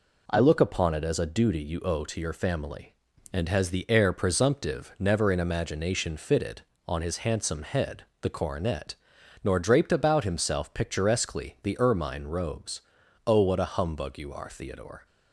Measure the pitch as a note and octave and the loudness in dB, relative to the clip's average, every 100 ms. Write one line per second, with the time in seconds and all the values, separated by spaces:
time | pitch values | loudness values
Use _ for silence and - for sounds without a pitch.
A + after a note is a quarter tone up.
0 | _ _ - G#2 C3+ E3 - - F2 D#2 | _ _ -2 4 6 6 2 4 2 2
1 | D#2+ D#2+ E2 E2 A#2 E2+ D2 E2 F#2 D#2 | -2 -2 0 2 2 2 -4 -4 -2 -2
2 | D2+ - E2 - F#2 E2+ D2 - - _ | -4 -6 -8 -2 -2 -2 -4 -10 -14 _
3 | _ _ - F#2 E2 G2 F2+ F#2 - A2+ | _ _ -6 -4 0 0 0 -2 2 4
4 | G2 F2 F#2 F2 C3 C#3 E2 B1+ - - | 4 2 -2 2 0 0 -6 -6 -12 -2
5 | F#2+ G#2+ G#2 F2+ F2 E2+ E2+ D#2 E2+ F#2+ | 0 2 2 2 0 -2 -4 -4 -4 -2
6 | E2+ D#2 - C#3+ A1 - _ _ - E2+ | -4 -8 0 0 0 -12 _ _ -6 -4
7 | E2 - A2+ A2 - D#2+ D#2 C#3 - - | -2 -4 -2 -2 -2 -6 -4 -2 -4 -8
8 | - _ - - E2 C#2+ G#2 F2+ - - | -20 _ -6 -4 -4 -2 -4 -4 -8 -16
9 | _ _ - - G#2+ F#2 F2+ C3 E3+ E3 | _ _ -20 -4 0 2 6 4 4 2
10 | D#3 D#3 G#2 E2 - C#2+ D2 - - - | 2 2 0 -2 -2 -2 -4 -6 -4 0
11 | G2 A#2+ - D2+ C2 - G2+ - B2 G2 | 2 2 -2 -6 -10 -6 -4 2 2 2
12 | C#2+ C#2 C#2+ E2+ E2 C#2 - - _ _ | -2 -6 -6 -4 -4 -8 -12 -14 _ _
13 | _ _ - G#2+ F#2 F#2 F2+ - F2 D2 | _ _ 4 6 6 4 0 0 -2 -2
14 | C#2 - C#2+ - - - C#2 - - - | -8 -8 -12 -12 -14 -12 -12 -12 -14 -18
15 | _ _ _ | _ _ _